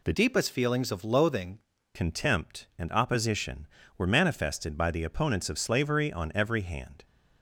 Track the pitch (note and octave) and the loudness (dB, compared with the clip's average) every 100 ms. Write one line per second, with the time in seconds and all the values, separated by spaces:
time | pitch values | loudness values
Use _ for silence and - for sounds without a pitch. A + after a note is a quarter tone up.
0 | - E2 A#3+ G#3 - - B2 B2 B2 G2+ | 0 4 4 4 0 0 2 2 0 -4
1 | A2 B2+ E3 A#2+ F2+ G2+ _ _ _ - | 2 4 4 2 -4 -12 _ _ _ -2
2 | E2+ - D3+ G2 - - - - E2+ G#2+ | -2 0 0 0 -2 -16 -18 -10 -2 -2
3 | B2 A#2+ A2+ G#2 - C2 D2+ - - - | 0 0 0 -2 -4 -10 -14 -20 -20 -2
4 | F2+ B2 F3+ - D2+ - D#2+ D2+ E2+ E2 | 2 4 4 0 -4 -4 -8 0 0 0
5 | D#2+ - D#3 G2 - D2 - A#2+ D3 D3+ | -4 -2 0 0 -2 -6 0 0 2 0
6 | D3+ F2 D#2+ F#2+ G#2 A2+ F2+ D2 B1+ - | -2 -2 -2 0 0 0 -2 -8 -10 -18
7 | - _ _ _ | -20 _ _ _